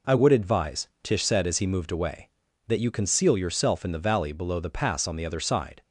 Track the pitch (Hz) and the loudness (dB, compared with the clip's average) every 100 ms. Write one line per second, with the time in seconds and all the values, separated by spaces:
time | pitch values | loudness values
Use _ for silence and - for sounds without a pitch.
0 | - 131 139 131 92 104 80 65 - _ | 2 6 6 6 4 0 0 -6 -10 _
1 | - 101 - 104 87 85 95 92 82 82 | -2 -2 2 2 2 0 0 -2 -2 -4
2 | 85 - - _ _ _ - 110 117 110 | -4 -6 -18 _ _ _ -4 0 0 -2
3 | 101 - 185 107 90 - 131 92 92 80 | -2 2 4 4 0 0 0 0 -4 -2
4 | 101 107 76 76 90 87 85 - 135 80 | 0 0 -2 -4 -4 -2 -4 -4 -4 -2
5 | - 80 82 82 - 113 69 - _ | -4 -4 -4 -6 -2 -2 -4 -14 _